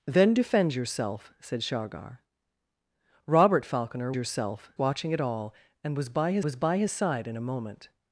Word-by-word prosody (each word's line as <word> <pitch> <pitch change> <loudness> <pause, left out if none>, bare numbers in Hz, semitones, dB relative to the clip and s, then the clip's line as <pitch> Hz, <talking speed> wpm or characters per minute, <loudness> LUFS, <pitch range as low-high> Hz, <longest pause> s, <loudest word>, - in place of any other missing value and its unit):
'Then 190 +9 +6
defend 225 - +3
yourself,' 110 -4 -4
said 120 -2 -6
Shargar. 125 +1 -6 1.0
'Robert.' 170 +5 +6
Falconer 125 0 -4
yourself 110 -4 -4
watching 140 +4 -1
it 165 - 0
all, 110 -5 -4 0.3
and 150 -1 -4
was 145 -2 -3
by 155 +8 0
his 200 -4 0
was 150 -3 -2
by 160 +8 +1
his 210 -1 +1
side 155 - -1
in 115 - -7
a 115 - -7
moment. 120 -4 -7
130 Hz, 165 wpm, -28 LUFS, 115-165 Hz, 1.0 s, Then